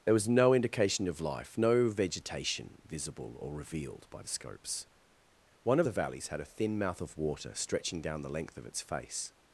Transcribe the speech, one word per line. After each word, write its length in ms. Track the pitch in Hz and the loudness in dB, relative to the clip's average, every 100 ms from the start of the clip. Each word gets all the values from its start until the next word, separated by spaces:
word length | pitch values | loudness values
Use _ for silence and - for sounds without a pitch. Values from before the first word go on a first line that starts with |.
There 80 | - | 6
was 120 | 110 104 | 4 6
no 260 | 120 127 | 6 8
indication 540 | 131 117 - 101 - 92 | 6 4 2 2 2 -2
of 140 | 76 | -2
life, 360 | 80 64 - - | -4 -4 -6 2
no 320 | 113 120 120 | 4 6 4
vegetation 920 | 104 92 82 - 76 78 - 55 - | 2 0 -2 -6 -4 -4 -6 -8 -16
visible 500 | - 78 76 69 57 58 | -10 -8 -8 -8 -12 -10
or 140 | 71 | -8
revealed 540 | 73 71 80 67 50 - | -8 -8 -8 -8 -12 -14
by 140 | - | -14
the 80 | - | -8
scopes. 580 | - 57 50 - - - _ _ _ _ _ _ _ | -8 -8 -12 -8 -8 -10 _ _ _ _ _ _ _
One 180 | 113 143 | 4 4
of 80 | |
the 60 | 156 | 4
valleys 360 | 95 71 65 - | 2 -2 -4 -8
had 140 | 76 | -8
a 40 | |
thin 320 | 73 - 110 107 | -8 -2 0 2
mouth 240 | 95 - | -2 -2
of 160 | 82 - | -8 -2
water 360 | 78 71 57 | -2 -2 -8
stretching 460 | - - 98 - 87 | -8 -2 -2 -2 -4
down 200 | 78 78 | -4 -4
the 80 | 71 | -4
length 280 | 76 78 - | -6 -6 -12
of 80 | |
its 160 | 57 - | -10 -12
face. 500 | - 73 - - - _ _ | -6 -6 -6 -10 -10 _ _